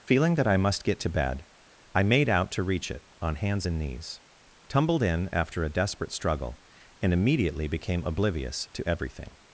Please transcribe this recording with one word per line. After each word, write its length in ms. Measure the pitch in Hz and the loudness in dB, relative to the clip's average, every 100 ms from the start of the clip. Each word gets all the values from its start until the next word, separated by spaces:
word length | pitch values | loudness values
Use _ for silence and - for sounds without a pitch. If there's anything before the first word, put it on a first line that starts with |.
Feeling 300 | - 131 160 | 4 4 4
that 120 | 165 117 | 2 4
I 100 | 95 | 4
must 260 | 98 98 | 4 2
get 160 | - 95 | -2 -2
to 80 | - | -2
bed, 360 | 85 65 67 - - - - - | 0 -2 -4 -10 -20 -20 -20 -4
I 100 | 95 | 0
made 260 | 98 127 135 | 4 4 4
out 220 | 92 92 | 2 0
to 120 | - | -2
reach 260 | 92 92 - | 0 -2 -2
it 140 | - - - | -10 -12 -4
on 140 | 80 | -4
hands 320 | 76 101 101 87 | -2 -2 0 -2
and 120 | 82 | -2
knees, 440 | 76 62 - - - - - - - | -4 -6 -12 -16 -20 -20 -20 -20 -2
tumbled 340 | 135 160 165 | 0 2 2
in 260 | 104 82 95 | 2 2 0
after 300 | 85 82 - | -2 -2 -2
a 60 | 78 | -2
desperate 420 | 87 98 - 76 | 0 -2 -4 -8
struggle, 480 | - 85 78 62 - - - - - | -4 -2 -2 -4 -10 -18 -20 -20 -2
and 100 | 95 | 2
immediately 560 | 87 110 151 87 73 76 | 4 4 2 0 -2 -4
became 360 | 80 - 87 82 | -4 -2 -2 -2
oblivious 600 | 80 104 80 65 - - | 0 0 -2 -6 -8 -10
to 140 | - - | -6 -4
everything. 440 | 82 65 - 73 - - | -4 -4 -10 -16 -18 -20